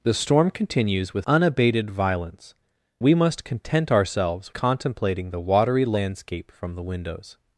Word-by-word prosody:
The 115 -2 +2
storm 150 +9 +4
continues 105 - -2
with 100 - -5
unabated 125 - +3
violence, 95 -3 -4 0.5
we 145 +6 +6
must 170 -1 +1
content 155 +6 -2
ourselves 95 -4 0
contemplating 105 -8 -2
the 90 -1 -7
watery 110 +9 +3
landscape 95 -5 -5
from 90 0 -11
the 90 - -10
windows. 90 -2 -10
105 Hz, 135 wpm, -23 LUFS, 95-130 Hz, 0.5 s, we